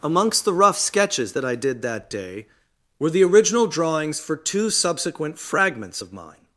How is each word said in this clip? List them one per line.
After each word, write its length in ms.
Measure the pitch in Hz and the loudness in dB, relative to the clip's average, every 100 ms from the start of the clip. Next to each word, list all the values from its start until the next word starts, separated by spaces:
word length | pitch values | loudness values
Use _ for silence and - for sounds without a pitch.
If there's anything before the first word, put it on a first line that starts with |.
Amongst 420 | 151 170 220 - | 0 2 2 0
the 80 | 208 | 0
rough 260 | 180 202 - | 4 4 4
sketches 540 | - 202 202 - 107 | -2 0 0 0 -4
that 120 | 143 | -4
I 120 | 127 120 | -4 -2
did 260 | 135 120 | -4 -4
that 280 | 120 110 - | -6 -8 -8
day 360 | 104 92 98 113 _ _ _ _ _ | -10 -10 -12 -16 _ _ _ _ _
were 100 | 156 | 0
the 140 | 175 180 | 4 8
original 420 | 202 214 233 220 | 8 6 2 0
drawings 500 | 156 165 156 151 151 | 0 0 0 -2 -6
for 200 | - 151 | -6 -6
two 320 | - 196 220 | -2 -2 0
subsequent 680 | - 180 165 - - 151 165 | 0 0 -2 -6 -6 -8 -8
"Fragments" 640 | - 156 190 120 98 - | -4 0 0 0 -12 -12
of 140 | 92 | -14
mine. 240 | 95 80 - _ | -16 -18 -20 _